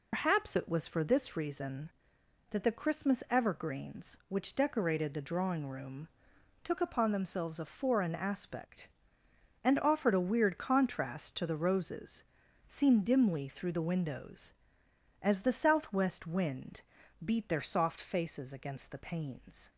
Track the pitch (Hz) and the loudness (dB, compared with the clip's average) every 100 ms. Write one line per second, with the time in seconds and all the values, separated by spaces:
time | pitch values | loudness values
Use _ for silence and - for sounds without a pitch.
0 | _ - 311 403 - 175 - 165 - 165 | _ -2 2 2 2 -2 0 -2 -2 -2
1 | 156 269 - - 151 143 139 135 156 _ | 2 2 2 -4 -4 -6 -8 -8 -12 _
2 | _ _ _ _ _ 208 233 214 302 302 | _ _ _ _ _ 0 0 2 -2 0
3 | 277 247 - 254 233 160 160 135 143 - | 2 0 2 2 2 -2 -4 -4 -8 -12
4 | - - _ 190 - - 285 - 170 160 | -14 -16 _ -4 -2 0 0 2 0 0
5 | 151 147 139 170 185 170 139 131 135 135 | -2 -4 -4 -2 0 -2 -4 -8 -10 -12
6 | 160 _ _ _ _ _ - 349 349 - | -14 _ _ _ _ _ -4 -2 0 2
7 | 220 202 190 190 165 160 156 - 262 226 | 2 0 -2 -2 -4 -6 -10 -4 2 2
8 | 175 165 196 196 - 123 - - - _ | 2 -2 -4 -4 -6 -10 -10 -18 -20 _
9 | _ _ _ _ _ _ 247 277 294 311 | _ _ _ _ _ _ 2 4 2 4
10 | 254 190 180 233 208 175 - 262 262 - | 4 2 2 2 2 0 2 4 4 0
11 | 131 127 - - 165 151 175 190 - - | -4 -6 -10 -4 -2 0 2 2 -2 -8
12 | - - - _ _ _ _ - 277 233 | -10 -14 -16 _ _ _ _ 2 6 6
13 | 190 262 226 160 139 - 175 170 160 185 | 6 6 4 2 -4 -6 -2 0 0 0
14 | 160 127 - - - _ _ _ _ _ | 0 -4 -10 -14 -16 _ _ _ _ _
15 | _ _ 196 196 247 - 311 311 - 190 | _ _ 0 2 2 4 4 4 2 0
16 | 190 - 165 180 165 131 - - _ - | 0 -2 -4 0 0 -2 -10 -14 _ -20
17 | - _ 160 226 - 156 - 190 165 - | -20 _ -2 -2 0 -2 0 2 2 0
18 | - 185 165 - 131 135 143 135 - 147 | -4 -2 -2 -6 -8 -8 -8 -8 -10 -12
19 | - 165 147 - - - - | -6 -6 -6 -8 -14 -16 -14